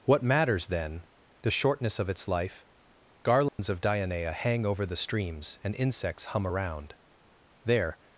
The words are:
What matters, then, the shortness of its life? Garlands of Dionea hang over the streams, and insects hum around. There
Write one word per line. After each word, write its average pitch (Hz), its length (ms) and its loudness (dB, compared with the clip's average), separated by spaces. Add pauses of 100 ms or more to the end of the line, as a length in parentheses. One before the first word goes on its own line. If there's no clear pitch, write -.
What 139 200 4
matters, 127 440 2
then, 82 380 -4 (380)
the 113 80 2
shortness 135 480 0
of 95 100 0
its - 180 -4
life? 90 380 -2 (560)
Garlands 123 480 2
of 92 120 -2
Dionea 90 520 0
hang 120 320 0
over 101 180 0
the 90 120 -4
streams, 85 680 -4
and 101 120 -4
insects 123 500 -2
hum 98 220 -2
around. 87 500 -4 (720)
There 104 340 2 (180)